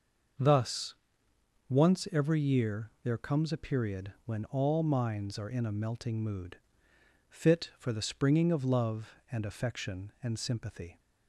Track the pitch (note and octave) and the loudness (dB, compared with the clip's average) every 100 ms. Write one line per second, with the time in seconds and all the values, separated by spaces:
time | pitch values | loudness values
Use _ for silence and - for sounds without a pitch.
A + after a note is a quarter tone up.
0 | _ _ _ - C3 C#3+ A#2 - - - | _ _ _ 0 6 6 4 -6 -8 -14
1 | _ _ _ _ _ _ _ C3 E3 F#3 | _ _ _ _ _ _ _ 6 6 4
2 | - D#3 C#3+ D#3+ C#3 C3 A2 G#2 A2+ _ | 0 0 2 2 2 2 0 -4 -10 _
3 | B2 A2+ - C#3+ D#3+ D#3+ - C3+ A2 F#2+ | -6 -4 -2 -2 0 -4 -4 -2 -2 -4
4 | G2 - - A2 G#2+ C3+ C#3 D#3+ D#3+ C3+ | -10 -12 -6 -6 -4 -2 0 2 2 0
5 | A#2+ G#2 G2+ G#2 G#2 B2 A2+ G#2 A2 A#2 | 0 -2 -6 -6 -6 -4 -2 -2 -4 -4
6 | A#2+ A2 A2 G2 F2 - _ _ _ _ | -4 -4 -4 -6 -8 -16 _ _ _ _
7 | _ _ _ - D#3+ E3 - _ - A2 | _ _ _ 2 4 4 0 _ -6 -4
8 | - - C#3 D#3 E3+ D#3+ C3 B2+ A2+ A2 | -6 0 4 4 4 2 2 2 2 -4
9 | A2 - _ A2+ G#2+ - B2 - - F#2 | -10 -18 _ -6 -6 -4 -6 -4 -8 -8
10 | G2+ _ B2 A2+ - A#2 G#2+ - E2+ - | -12 _ -6 -4 -4 -4 -6 -12 -14 -16
11 | _ _ | _ _